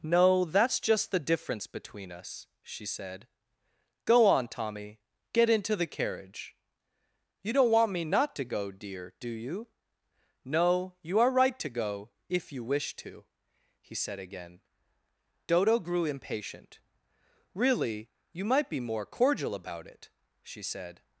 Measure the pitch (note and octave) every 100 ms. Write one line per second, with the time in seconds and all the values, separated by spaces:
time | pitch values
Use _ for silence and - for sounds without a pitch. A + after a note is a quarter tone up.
0 | D#3 F3 F#3 F#3 F3 F3+ B3 - - A3
1 | - F3+ D3 E3 - A2+ - A2+ - G#2
2 | F#2 F2 - - - _ - - G#2 -
3 | F#2+ F#2+ - _ _ _ _ _ _ _
4 | - A#3+ G#3+ D3 A#2+ - A2 G#2 G#2 G#2+
5 | _ _ _ A3+ A3+ A3 G3 G3+ E3+ -
6 | A2+ F2+ F#2+ G2 - _ _ _ _ _
7 | _ _ _ _ G3+ B3+ A#3+ A3 A3 F#3
8 | D#3+ G3 C#4+ - B2 A2 G2+ G2 G2+ F#2+
9 | F2+ _ A#2+ A2+ A#2+ F#3 A#3 _ _ _
10 | _ _ _ _ B2+ D#3 F3 F3+ F#3 _
11 | D#3 G3 B3 B3+ C4 C4 C#3 A#2 G#2+ G2+
12 | G#2 _ _ F3+ - C3+ A#2 C#3+ - -
13 | G2 F#2+ _ _ _ _ _ _ _ A2+
14 | - G2 F#2+ F#2 F2 F2 _ _ _ _
15 | _ _ _ _ - E3+ G3+ A3+ E3+ F3
16 | D#3+ C#3 - A2 - F2+ - - _ _
17 | _ _ _ _ _ F3+ B3+ A3 B2+ G#2+
18 | A2 _ _ E3 G3+ C4+ D4 C#3+ A#2+ A2
19 | G2+ - C4 A3+ C3+ G2+ F2+ E2+ E2 -
20 | - _ _ _ - G#2 G2 G2 F2+ F2
21 | _ _